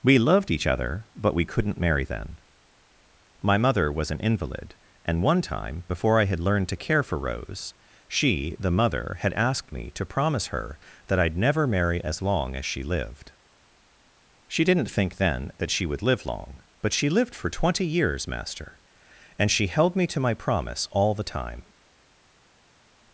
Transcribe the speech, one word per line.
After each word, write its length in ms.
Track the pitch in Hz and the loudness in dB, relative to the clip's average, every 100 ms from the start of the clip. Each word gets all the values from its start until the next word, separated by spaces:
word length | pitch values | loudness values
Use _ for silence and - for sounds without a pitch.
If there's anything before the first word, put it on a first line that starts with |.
We 140 | 123 135 | 6 6
loved 320 | 120 190 196 | 6 2 2
each 160 | 76 | -2
other, 400 | 78 64 62 87 - | 2 0 0 -4 -8
but 200 | - 101 | 0 2
we 100 | 85 | 2
couldn't 340 | 82 - 104 - | 0 0 -2 0
marry 240 | 87 71 | 2 2
then. 360 | 67 57 - - _ _ _ _ _ _ _ _ _ _ | 0 -6 -8 -14 _ _ _ _ _ _ _ _ _ _
My 160 | 101 101 | 2 4
mother 340 | 123 110 78 | 4 4 2
was 180 | 73 76 | 0 -2
an 100 | 78 | -2
invalid, 560 | 110 110 71 - - - _ _ | 0 0 -2 -6 -12 -18 _ _
and 160 | - 82 | -2 2
one 200 | 107 180 | 4 2
time, 420 | - 55 52 80 - | 0 -6 -6 -10 -6
before 320 | 87 113 110 | 0 4 4
I 60 | |
had 140 | 101 82 | 2 0
learned 300 | 87 101 92 | 2 2 0
to 60 | |
care 280 | 92 - 156 | -4 0 0
for 140 | - 73 | 0 -4
Rose, 560 | 65 58 - 95 - - _ - _ | -4 -6 -8 -12 -12 -16 _ -20 _
she, 480 | - 147 80 73 - | 0 2 2 -2 -2
the 140 | 95 | 0
mother, 460 | 90 120 60 - - | 2 2 0 -6 -2
had 140 | 101 | -2
asked 380 | - 120 131 - | 0 -2 -2 -6
me 200 | 65 57 | -10 -10
to 120 | - 95 | -8 -4
promise 420 | - 156 131 - | -2 0 -2 -4
her 300 | 62 55 - - - - | -6 -8 -12 -18 -20 -2
that 120 | 92 | 2
I'd 180 | 85 82 | 2 2
never 300 | 120 151 143 | 2 2 2
marry 340 | 95 87 85 | 2 2 0
as 180 | 78 78 | -2 -2
long 340 | 95 92 65 67 | 0 0 -2 -4
as 100 | 67 | -6
she 160 | - | -6
lived. 500 | 67 87 57 64 - _ _ _ _ _ _ _ _ _ _ _ _ | -2 -2 -4 -10 -20 _ _ _ _ _ _ _ _ _ _ _ _
She 160 | - | 0
didn't 260 | 160 185 113 | 4 4 2
think 280 | - 95 - | 0 0 2
then 340 | 92 64 67 - | 0 0 -6 -4
that 120 | 85 | -4
she 160 | - 85 | -2 -2
would 160 | 71 | 0
live 240 | 110 127 - | 0 0 -2
long, 360 | 53 - 64 - _ | -6 -10 -16 -20 _
but 120 | 107 | -2
she 160 | - 143 | 0 2
lived 260 | 185 240 - | 2 0 -2
for 140 | 87 | -6
twenty 360 | - 170 175 175 | 0 0 2 0
years, 400 | 170 117 67 - | 2 2 0 -4
Master, 540 | 62 - - - - _ _ - - - - | -6 -8 -10 -14 -18 _ _ -20 -20 -20 -2
and 140 | 104 | 0
she 160 | - 98 | 2 2
held 280 | - 175 185 | 4 2 2
me 100 | 175 | 0
to 120 | 147 | 0
my 140 | 131 | 0
promise 540 | 110 - 101 58 - - | 0 0 -2 -2 -6 -4
all 220 | 101 104 | 0 2
the 100 | 104 | 0
time. 400 | - - 60 58 - _ _ _ _ _ _ _ _ _ _ _ _ _ _ | -4 -6 -6 -10 -16 _ _ _ _ _ _ _ _ _ _ _ _ _ _